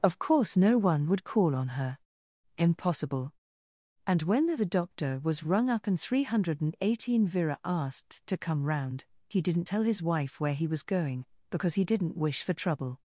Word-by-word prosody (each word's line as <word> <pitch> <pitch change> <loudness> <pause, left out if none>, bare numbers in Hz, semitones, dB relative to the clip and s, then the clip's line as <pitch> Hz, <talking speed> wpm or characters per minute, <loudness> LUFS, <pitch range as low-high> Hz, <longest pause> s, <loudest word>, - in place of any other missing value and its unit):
Of 185 -2 +4
course 285 -11 +3
no 215 +6 +7
one 160 -8 +3
would 190 0 +1
call 180 -9 +2
on 130 0 -2
her. 130 +1 -5 0.6
Impossible. 155 -5 0 0.7
And 180 -4 +2
when 235 - +3
the 335 -2 0
the 215 - 0
doctor 170 -7 -2
was 160 +2 -2
rung 200 +10 +2
up 225 -3 -1
and 185 -3 +2
three 260 - +1
hundred 195 - -1 0.2
eighteen 225 +1 +2
VERA 170 -5 -1
asked 160 -7 -5
to 190 - -1
come 160 -5 -2
round, 140 -3 -3 0.2
he 195 -3 0
didn't 175 +1 0
tell 210 +4 0
his 220 -6 +1
wife 160 -5 -1
where 150 -1 0
he 160 +4 -1
was 155 -1 -1
going, 145 -10 -2 0.2
because 175 -3 -1
he 195 - +3
didn't 185 -4 0
wish 155 -5 0
for 180 - -1
trouble. 145 -7 -3
170 Hz, 185 wpm, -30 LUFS, 150-200 Hz, 0.7 s, no